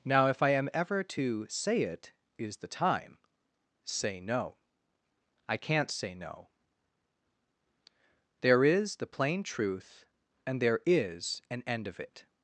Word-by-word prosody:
Now, 135 0 +6
if 135 +1 0
I 145 - +6
am 140 0 +3
ever 195 +4 0
to 120 - -3
say - - 0
it, - - -5 0.3
is 105 -3 -7
the - - -12
time - - -1 0.7
say 95 -3 -3
No. 120 +7 -3 0.9
I - - 0
can't 155 -2 +1
say 95 - -4
No. 90 -3 -14 1.9
There 125 +1 +7
is 195 +7 +4
the - - -6
plain 155 +9 -1
truth 95 - -5 0.4
and 130 -1 -3
there 115 -1 +4
is 120 - +1
an 120 0 -7
end 115 -4 -3
of 100 - -10
it! - - -13
130 Hz, 140 wpm, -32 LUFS, 110-145 Hz, 1.9 s, There